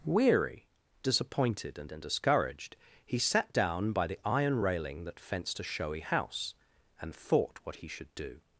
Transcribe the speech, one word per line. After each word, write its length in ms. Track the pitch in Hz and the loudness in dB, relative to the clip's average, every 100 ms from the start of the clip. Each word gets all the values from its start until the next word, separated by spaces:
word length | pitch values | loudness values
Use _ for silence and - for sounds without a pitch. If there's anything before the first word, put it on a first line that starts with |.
Weary, 600 | 151 185 262 123 65 - _ _ _ _ | 2 4 6 4 2 -6 _ _ _ _
disappointed, 720 | 135 - 131 - 123 104 73 73 | 0 0 0 0 0 0 -6 -10
and 100 | 76 | -10
and 100 | 78 | -10
discouraged, 760 | 78 - - 139 65 69 - - - - | -6 -2 2 2 2 -4 -14 -16 -20 -20
he 140 | - 120 | -4 -2
sat 340 | - 214 - | 2 0 2
down 400 | - 92 85 107 | 2 2 2 0
by 140 | 98 85 | 2 0
the 140 | 95 | -2
iron 360 | 104 127 143 131 | 0 2 2 2
railing 480 | 95 90 76 73 | 2 0 -2 -6
that 160 | 85 - | -10 -12
fenced 400 | - 95 - - | -6 -4 -4 -6
a 20 | |
showy 380 | 87 - 78 78 | -6 -4 -4 -4
house, 520 | - 160 - - - - _ _ _ - | -2 -2 -2 -6 -8 -10 _ _ _ -12
and 140 | 85 | -10
thought 460 | - - 151 90 - | -10 2 2 2 -6
what 140 | - - | -12 -10
he 100 | 78 | -10
should 260 | - - | -10 -12
do. 280 | - 71 64 _ | -8 -8 -10 _